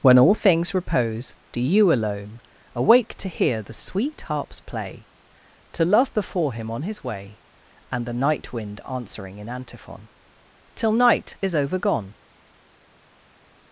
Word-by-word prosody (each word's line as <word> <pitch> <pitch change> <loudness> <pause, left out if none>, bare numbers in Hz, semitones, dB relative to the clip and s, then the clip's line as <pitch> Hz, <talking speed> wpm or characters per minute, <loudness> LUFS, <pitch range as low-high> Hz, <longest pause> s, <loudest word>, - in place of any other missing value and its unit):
When 130 -2 +8
all 130 +10 +8
things 180 -4 +3
repose 120 -10 +1 0.2
do 120 - -3
you 180 +7 +4
alone 105 -1 -4 0.3
Awake 225 - +5
to 190 - +1
hear 120 -9 0
the 110 +2 -13
sweet 240 - +1
harps - - -4
play - - -9 0.7
To 165 - +1
Love 215 +9 +4
before 175 - -1
him 115 0 -7
on 115 +5 -5
his 210 +4 -5
way, 100 +1 -8 0.5
And 120 -2 -3
the 120 - -5
night 140 +5 -1
wind 105 -4 -8
answering 100 -6 -4
in 105 +1 -11
antiphon 125 0 -10 0.7
Till 220 - +1
night 240 +2 +3
is 190 -3 +1
overgone 140 - -1
130 Hz, 140 wpm, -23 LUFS, -, 0.7 s, When